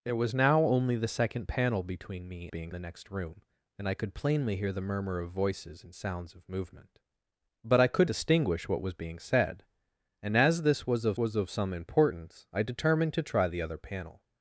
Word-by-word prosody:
There 120 Hz, 0 st, -2 dB
was 115 Hz, -1 st, 0 dB
now 135 Hz, +4 st, +6 dB
only 125 Hz, -4 st, +3 dB
the 115 Hz, -1 st, -1 dB
second 115 Hz, -2 st, -2 dB
panel 125 Hz, -6 st, 0 dB
between 90 Hz, 0 st, -9 dB
me 85 Hz, -1 st, -11 dB
being 85 Hz, +1 st, -9 dB
the 90 Hz, -, -8 dB
next 90 Hz, 0 st, -13 dB
room, 90 Hz, -5 st, -8 dB, 0.4 s
and 100 Hz, 0 st, -5 dB
I 95 Hz, -, 0 dB
could 100 Hz, 0 st, -6 dB
plainly 145 Hz, -8 st, 0 dB
hear 100 Hz, 0 st, -2 dB
the 95 Hz, 0 st, -5 dB
murmur 95 Hz, -2 st, -3 dB
of 85 Hz, 0 st, -7 dB
voices 95 Hz, -4 st, -4 dB
and 90 Hz, -, -20 dB
sounds 90 Hz, -4 st, -7 dB
of 90 Hz, 0 st, -25 dB
movement. 95 Hz, -1 st, -9 dB, 0.7 s
But 125 Hz, +2 st, +6 dB
I 125 Hz, -, +8 dB
could 180 Hz, +8 st, +4 dB
distinguish 155 Hz, -, +1 dB
what -, -, -1 dB
was 95 Hz, -1 st, -5 dB
being 85 Hz, 0 st, -10 dB
said; -, -, +1 dB, 0.6 s
and 105 Hz, +2 st, -2 dB
as 160 Hz, +7 st, +6 dB
this 150 Hz, -4 st, +2 dB
was 120 Hz, -2 st, 0 dB
of 110 Hz, +2 st, +1 dB
was 115 Hz, -2 st, -1 dB
of 100 Hz, -3 st, -1 dB
some 95 Hz, -3 st, -2 dB
importance, 85 Hz, -, 0 dB
I 100 Hz, +3 st, 0 dB
determined 155 Hz, +7 st, +1 dB
to 165 Hz, -, -1 dB
try 95 Hz, -10 st, +2 dB
the 85 Hz, 0 st, -5 dB
other 80 Hz, -1 st, -5 dB
panel. 95 Hz, -2 st, -11 dB
100 Hz, 210 wpm, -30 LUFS, 90-125 Hz, 0.7 s, I